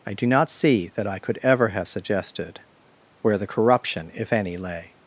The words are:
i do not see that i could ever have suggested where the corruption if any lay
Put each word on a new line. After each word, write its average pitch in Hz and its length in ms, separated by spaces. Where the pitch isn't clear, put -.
i 104 120
do 120 100
not 131 240
see 117 460
that 107 100
i 95 140
could - 240
ever 123 260
have 92 180
suggested 90 760
where 107 160
the 98 100
corruption 110 680
if 117 180
any 98 240
lay 87 380